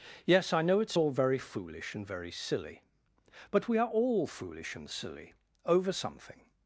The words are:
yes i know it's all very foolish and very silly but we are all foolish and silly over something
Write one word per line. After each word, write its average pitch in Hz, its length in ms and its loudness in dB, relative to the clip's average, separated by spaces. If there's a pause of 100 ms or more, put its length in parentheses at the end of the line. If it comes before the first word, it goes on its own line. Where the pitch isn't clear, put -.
(240)
yes 175 280 6
i 165 80 4
know 185 180 4
it's 214 180 0
all 156 160 4
very 131 280 2
foolish 82 560 -8
and 104 100 -6
very 87 260 -8
silly 82 520 -6 (680)
but 202 180 2
we 233 80 2
are 226 120 2
all 226 380 2
foolish 82 480 -10
and 76 140 -12
silly 76 440 -10 (320)
over 185 280 2
something - 560 -10 (160)